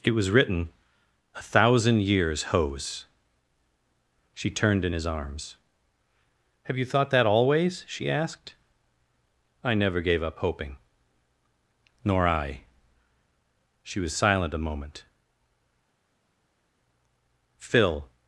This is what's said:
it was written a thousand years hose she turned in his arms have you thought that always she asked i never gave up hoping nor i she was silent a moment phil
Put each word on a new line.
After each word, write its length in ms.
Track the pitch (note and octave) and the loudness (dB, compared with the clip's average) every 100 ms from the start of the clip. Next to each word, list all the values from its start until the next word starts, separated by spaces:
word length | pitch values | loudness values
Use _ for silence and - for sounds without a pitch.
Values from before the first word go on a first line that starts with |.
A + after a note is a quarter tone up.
it 80 | - | 0
was 200 | A2+ F#2+ | 0 2
written 380 | A2+ - F2 E2 _ _ _ _ _ _ | 2 2 -2 -4 _ _ _ _ _ _
a 80 | - | -20
thousand 580 | - A2 A2+ B2 A2 A2 | 0 4 6 4 4 2
years 480 | G2 G2 E2 D#2 - | 2 2 2 -2 -2
hose 560 | F#2+ D2 C#2 - - - _ _ _ _ _ _ _ _ _ _ _ _ | 0 0 -6 -10 -12 -16 _ _ _ _ _ _ _ _ _ _ _ _
she 160 | - G2 | -8 -6
turned 340 | - A2 G2 | 0 2 2
in 100 | F2+ | 0
his 140 | E2+ E2 | -2 -4
arms 520 | D#2 D2 D2 - - _ _ _ _ _ _ _ _ _ _ | -6 -8 -12 -14 -20 _ _ _ _ _ _ _ _ _ _
have 140 | - B2+ | -8 -6
you 80 | B2 | -2
thought 240 | C#3 C#3 | -2 2
that 160 | B2+ A2 | 2 4
always 580 | G#2+ B2+ D#3 F3+ F3+ - | 4 4 2 0 -4 -14
she 240 | - C#3 | -8 -4
asked 440 | C#3+ D#3+ - - - _ _ _ _ _ _ _ _ _ _ | -2 -4 -8 -20 -20 _ _ _ _ _ _ _ _ _ _
i 100 | B2+ | -2
never 260 | A2 G2+ F2 | 2 2 0
gave 220 | F2 E2+ | 0 0
up 160 | D#2+ - | -2 -4
hoping 380 | F#2 D#2 D2+ C#2 _ _ _ _ _ _ _ _ _ _ _ _ | -4 -4 -10 -12 _ _ _ _ _ _ _ _ _ _ _ _
nor 240 | G#2+ F#2 F2 | 0 2 2
i 360 | D#2+ C#2+ C#2 - _ _ _ _ _ _ _ _ _ _ _ | 0 -4 -10 -18 _ _ _ _ _ _ _ _ _ _ _
she 160 | - G#2 | -10 -6
was 160 | E2+ | -4
silent 380 | - A2 G2 E2+ | 0 2 2 0
a 140 | D#2+ D#2 | -4 -6
moment 400 | D2+ D2 - _ _ _ _ _ _ _ _ _ _ _ _ _ _ _ _ _ _ _ _ _ _ _ _ _ _ | -6 -10 -16 _ _ _ _ _ _ _ _ _ _ _ _ _ _ _ _ _ _ _ _ _ _ _ _ _ _
phil 500 | - B2 F#2+ D2+ C#2+ _ | 0 2 2 0 -10 _